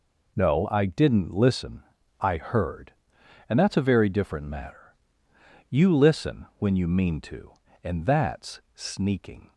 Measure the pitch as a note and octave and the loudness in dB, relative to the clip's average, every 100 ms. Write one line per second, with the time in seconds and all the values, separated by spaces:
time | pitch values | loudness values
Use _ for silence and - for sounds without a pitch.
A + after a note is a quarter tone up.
0 | _ _ _ - F2+ D2 G2+ G#2 G2+ - | _ _ _ 0 2 2 0 -2 -2 2
1 | D3+ A2 E2+ F2 B2+ - B1+ A#1 _ _ | 2 2 0 2 2 2 -12 -16 _ _
2 | _ _ G2 E2+ - A#2 D#2+ - - _ | _ _ -2 -2 -2 -2 -2 -8 -18 _
3 | _ _ _ - _ A#2+ G3+ - C3 A#2+ | _ _ _ -20 _ 0 2 2 2 2
4 | G#2+ G2 F#2+ D#2 D2 C#2+ C2 - - _ | 2 0 -4 -8 -10 -12 -12 -20 -20 _
5 | _ _ _ _ _ - _ B2+ F#3+ D3+ | _ _ _ _ _ -20 _ 2 4 6
6 | D3+ D3+ - A1 E2 _ G2+ F#2+ E2+ F2+ | 6 4 -8 -12 -18 _ 0 2 2 2
7 | F#2 D2+ - - - _ _ _ - F2 | 0 -2 -8 -16 -16 _ _ _ -8 -4
8 | F2 D3+ G2 - - - _ - - - | 0 0 0 -6 -16 -20 _ -16 -14 -4
9 | G2 F#2+ - B1 - | -2 -4 -8 -20 -20